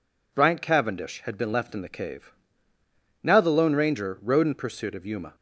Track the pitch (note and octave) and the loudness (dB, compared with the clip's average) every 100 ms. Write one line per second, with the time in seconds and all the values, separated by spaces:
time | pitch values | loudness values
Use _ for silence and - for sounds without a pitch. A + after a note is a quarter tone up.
0 | _ _ _ - D3+ E3+ - D#3 A2 F2+ | _ _ _ 2 2 2 0 0 0 -6
1 | D#2+ - - G2+ A2+ A#2 A#2+ G#2+ F2+ - | -10 -10 -10 -6 -2 -2 -4 -10 -10 -8
2 | F2 C#2 - _ _ _ _ _ _ _ | -10 -10 -18 _ _ _ _ _ _ _
3 | _ _ D3 G#3 E3+ D#3 E3 C#3+ D3+ C#3 | _ _ 4 4 6 4 4 2 0 -2
4 | G2 F#2+ G2 C#3 D#3+ C3+ B2 - G#2+ F#2+ | -6 -6 0 2 2 -2 -8 -6 -8 -8
5 | F#2+ G#2 D2+ _ | -8 -8 -8 _